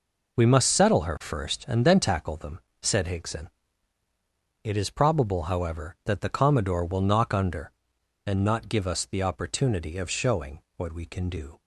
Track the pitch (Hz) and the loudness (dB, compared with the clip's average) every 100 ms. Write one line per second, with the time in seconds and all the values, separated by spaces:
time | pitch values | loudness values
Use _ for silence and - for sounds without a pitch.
0 | _ _ _ - 117 131 - - 208 151 | _ _ _ 2 6 6 4 4 4 4
1 | 82 76 - 76 69 - - 117 127 190 | 0 -6 -8 -8 -6 -8 -2 2 6 4
2 | - 82 - 78 76 80 _ _ - 107 | 4 -2 -2 -8 -10 -12 _ _ -2 0
3 | 85 87 - 76 78 _ _ _ _ _ | -2 -6 -8 -10 -12 _ _ _ _ _
4 | _ _ _ _ _ _ 110 104 95 - | _ _ _ _ _ _ -4 -2 -2 2
5 | 147 160 110 90 82 90 85 82 78 - | 2 4 0 0 -2 -2 -2 -6 -10 -8
6 | - 101 101 - 139 143 95 87 87 95 | -4 -2 -2 2 4 4 2 -2 0 0
7 | 98 104 117 101 95 85 - _ _ _ | 2 2 2 0 0 -4 -10 _ _ _
8 | _ _ - 98 101 113 98 110 92 85 | _ _ -4 0 2 0 -2 -2 -2 -4
9 | - 98 92 - 85 - 135 95 80 90 | -4 -2 -2 -4 -8 0 0 0 -4 -8
10 | 87 - 131 98 67 73 _ - 85 80 | -6 -2 0 -2 -4 -14 _ -8 -8 -6
11 | 85 - 90 87 76 - | -10 -6 -4 -6 -10 -16